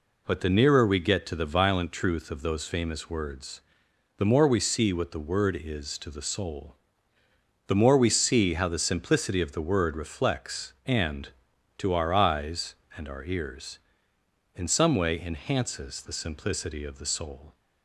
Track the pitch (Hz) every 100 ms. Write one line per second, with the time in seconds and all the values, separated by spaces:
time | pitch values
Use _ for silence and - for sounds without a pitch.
0 | _ _ - 92 92 98 139 135 110 98
1 | 82 92 - 82 78 85 95 92 85 -
2 | 95 82 - 73 82 78 - 87 82 78
3 | - 82 73 67 - - _ _ _ _
4 | _ _ 101 131 151 113 - - 107 87
5 | 85 82 76 95 101 87 78 76 71 -
6 | - 73 - - 90 73 67 _ _ _
7 | _ _ _ _ _ _ - 98 117 139
8 | 117 - - 123 95 82 92 82 - 87
9 | - 156 - 95 78 85 80 98 82 76
10 | 73 - 127 76 - - - _ - 123
11 | 80 71 67 _ _ _ _ - 98 87
12 | 82 95 95 76 73 87 - - _ -
13 | 76 67 78 92 71 65 - - _ _
14 | _ _ _ _ _ - 87 - 165 117
15 | 85 82 85 82 - 135 117 - 69 -
16 | - - 82 78 104 90 87 76 73 71
17 | 73 - 78 67 76 _ _ _